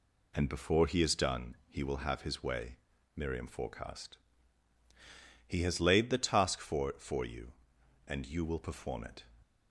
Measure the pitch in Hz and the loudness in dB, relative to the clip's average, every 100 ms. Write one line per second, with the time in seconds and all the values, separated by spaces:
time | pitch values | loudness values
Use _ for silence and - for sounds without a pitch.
0 | _ _ _ - 71 73 - 80 82 90 | _ _ _ -2 0 -2 2 4 6 6
1 | 78 - 71 64 60 - _ - 67 69 | 4 4 0 0 -6 -14 _ -4 -2 -2
2 | 73 65 76 69 67 62 58 - _ _ | -2 -2 -4 -6 -4 -4 -6 -14 _ _
3 | _ - 69 64 60 - 60 - - - | _ -6 -4 -4 -6 -8 -8 -8 -10 -10
4 | - - _ _ _ _ _ _ _ - | -16 -18 _ _ _ _ _ _ _ -20
5 | - - - - _ 90 87 82 87 98 | -20 -20 -20 -20 _ 0 0 4 6 6
6 | 120 127 - 107 92 - - 76 69 - | 6 0 4 4 4 0 -4 -2 -2 -4
7 | - 67 60 57 60 - _ _ _ _ | -4 -4 -2 -8 -14 -18 _ _ _ _
8 | - 73 64 85 82 82 - - - 60 | -6 -6 -4 -4 -2 -2 -4 -8 -6 -6
9 | 57 - - - - _ _ | -8 -14 -20 -20 -20 _ _